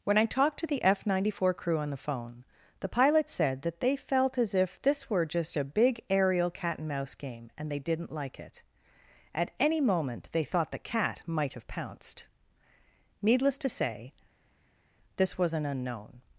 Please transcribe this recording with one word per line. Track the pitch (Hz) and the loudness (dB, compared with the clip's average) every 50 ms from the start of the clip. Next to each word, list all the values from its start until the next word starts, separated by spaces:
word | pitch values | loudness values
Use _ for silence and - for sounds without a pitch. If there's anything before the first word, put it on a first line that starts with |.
| _ | _
When | 202 202 | 4 4
I | 208 226 | 4 4
talked | 226 - 254 277 311 - - | 4 2 2 2 2 2 -4
to | - | -4
the | 294 294 - - | -2 -2 2 4
F | 190 202 - - | 2 2 2 0
ninety | 208 190 190 190 214 - | -2 0 0 0 -2 0
four | - 190 185 180 | 2 2 2 2
crew | - - 170 165 | 0 0 0 0
on | 156 147 147 | 0 0 -4
the | 143 | -6
phone, | 135 - - 139 120 120 120 120 120 127 _ _ _ _ _ _ _ | -6 -4 -4 -4 -4 -6 -10 -14 -16 -20 _ _ _ _ _ _ _
the | - 190 | -8 -4
pilot | - 240 254 285 311 311 302 - | 2 4 4 6 4 4 2 0
said | - - 165 135 131 135 | 0 0 0 0 0 -2
that | 139 170 - _ | -4 -4 -2 _
they | 226 254 285 | 0 0 0
felt | 269 - - 269 262 262 262 - | -2 -4 -2 0 0 0 0 0
as | 254 240 190 - | 0 0 2 2
if | 185 185 180 - - | 2 2 0 -2 0
this | - 269 294 - - - | 0 2 2 2 -2 -2
were | 220 180 165 | 0 0 0
just | 156 - 175 160 - - | 0 0 -2 -2 0 -2
a | 156 139 | -2 -2
big | 139 - 214 233 262 233 - _ | -2 2 4 4 4 2 -2 _
aerial | _ 190 196 190 190 185 175 175 175 | _ 2 2 4 4 2 2 0 0
cat | - - - 170 165 | -2 -4 -4 -4 -4
and | - 156 | -4 -4
mouse | 156 147 139 139 135 - | -4 -2 -2 -2 -4 -6
game | - - 131 120 117 117 - _ | -8 -8 -10 -10 -10 -14 -16 _
and | - 151 151 | -8 -6 -4
they | 143 143 | -4 -4
didn't | 139 165 165 160 170 - | 0 -2 -2 -2 -2 -6
like | 147 156 139 131 - - | -6 -6 -6 -6 -8 -12
it | 78 80 - - _ _ _ _ _ _ _ _ _ - - - _ _ | -16 -14 -16 -20 _ _ _ _ _ _ _ _ _ -20 -20 -20 _ _
at | - 151 175 - _ - | -2 -2 -2 -2 _ 0
any | 262 311 320 320 | 0 2 2 2
moment | 285 233 185 170 147 131 120 95 - - | 2 2 2 2 0 -2 -4 -6 -10 -2
they | - 165 151 | -2 -2 0
thought | - - 175 156 - | 2 0 0 0 0
the | - | -4
cat | - _ - - 226 180 120 101 - - | -8 _ -4 -2 0 0 -2 -2 -6 -6
might | - 165 160 147 131 - | -4 -2 0 0 -2 -4
have | 120 - | -10 -12
pounced. | - - 175 143 104 104 - - - - - - _ _ _ _ _ _ _ _ _ _ _ _ _ _ _ _ _ _ _ | -8 -8 -6 -6 -8 -8 -10 -12 -12 -12 -12 -14 _ _ _ _ _ _ _ _ _ _ _ _ _ _ _ _ _ _ _
Needless | - 208 240 247 269 277 262 | 2 2 4 4 4 2 2
to | - - 247 | 2 -2 -2
say, | - - 156 120 110 110 113 135 _ _ _ _ _ _ _ _ _ _ _ _ _ _ _ _ _ _ _ _ _ | 0 0 -2 -2 -4 -8 -12 -14 _ _ _ _ _ _ _ _ _ _ _ _ _ _ _ _ _ _ _ _ _
this | - 190 180 - | 0 0 0 2
was | - 180 165 | 0 0 0
an | 156 156 151 | 2 0 0
unknown. | 143 139 131 127 127 120 107 107 - 123 123 _ _ _ | 0 -2 -2 -2 -4 -6 -6 -10 -14 -18 -20 _ _ _